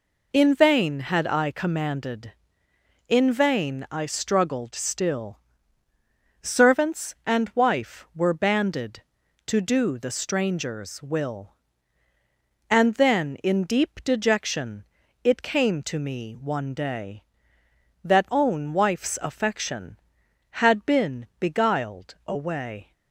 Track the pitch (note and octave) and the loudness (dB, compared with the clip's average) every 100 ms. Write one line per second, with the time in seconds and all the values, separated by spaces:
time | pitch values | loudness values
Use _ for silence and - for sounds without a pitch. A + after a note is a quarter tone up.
0 | _ _ _ C4+ C#4+ C#4 D#4 C#4+ E3+ C#3 | _ _ _ 4 4 6 6 6 2 -2
1 | C3 F3+ D#3+ D#3 D3+ - F#3 D#3+ D3+ C#3 | 0 0 2 0 -2 -2 -2 -2 -2 -4
2 | C3 A#2 A2+ _ _ _ _ _ _ _ | -6 -10 -14 _ _ _ _ _ _ _
3 | _ A#3+ C4 A#3+ C#4+ B3+ C#3+ C3+ C#3 D#3 | _ 4 4 4 2 2 -2 -6 -8 -6
4 | D#3 - - G3 E3+ C3 A#2 - - - | -6 -6 0 2 2 -2 -8 -8 -8 -2
5 | F3+ C3+ G#2+ - _ _ _ _ _ _ | -2 -2 -6 -14 _ _ _ _ _ _
6 | _ _ _ _ - - B3 C4 D4+ D#4+ | _ _ _ _ -6 6 6 6 0 -4
7 | - - - A3+ A3 - B3 D3+ A2+ - | -12 -10 -2 0 0 2 2 0 -6 -16
8 | - D#3+ F3 E3 G3 G#3+ G3+ D3+ A2+ - | -18 -2 0 2 0 2 0 -4 -8 -12
9 | _ _ _ _ - A3 F#3 B3+ A3+ B2 | _ _ _ _ -2 -2 2 0 0 -2
10 | B2+ - - F#3+ F#3+ F3 C#3 A2 G2+ - | -6 -8 -4 -2 0 -2 -4 -8 -12 -14
11 | C#3 D#3 C#3 G#2 G2+ _ _ _ _ _ | -4 -2 -2 -6 -14 _ _ _ _ _
12 | _ _ _ _ _ _ _ A3+ A#3 A3 | _ _ _ _ _ _ _ 4 4 4
13 | C4+ G#3 D3 C#3 F#3 G3 F3+ A#3+ D#4+ - | 2 2 -2 -4 0 0 0 0 0 -4
14 | - B3+ A3+ G#3+ - D#3+ A#2+ G#2 - _ | -2 0 2 0 -2 -6 -6 -10 -16 _
15 | _ _ B3 B3+ - D4+ A#3+ D#3+ - D#3 | _ _ 0 0 0 0 0 0 -4 -6
16 | C#3+ B2+ A2+ A#2 C#3 D3 C#3 C3 C#3+ A#2+ | -6 -8 -10 -10 -6 -4 -4 -6 -6 -6
17 | G2 G#2+ _ _ _ _ _ _ _ _ | -8 -14 _ _ _ _ _ _ _ _
18 | E3+ F#3+ F#3+ C#4 C#4 D#3+ D3 D#3+ G#3 F3 | 4 4 4 2 2 0 -2 0 0 0
19 | - - D#3 - G#3+ - - A#2 F#2 G#2 | -6 -6 -8 -4 -4 -4 -8 -8 -10 -18
20 | _ _ _ _ _ - A#3 A3 - C#4+ | _ _ _ _ _ 2 4 4 2 2
21 | F3+ B2 A2+ _ F3+ F#3 A3+ F3 A2+ F#2+ | 2 -4 -12 _ -4 0 2 0 -2 -10
22 | G2 - - C#3+ D#3 D#3 B2 G#2 - _ | -20 -18 -8 -6 -4 -6 -8 -12 -16 _
23 | _ | _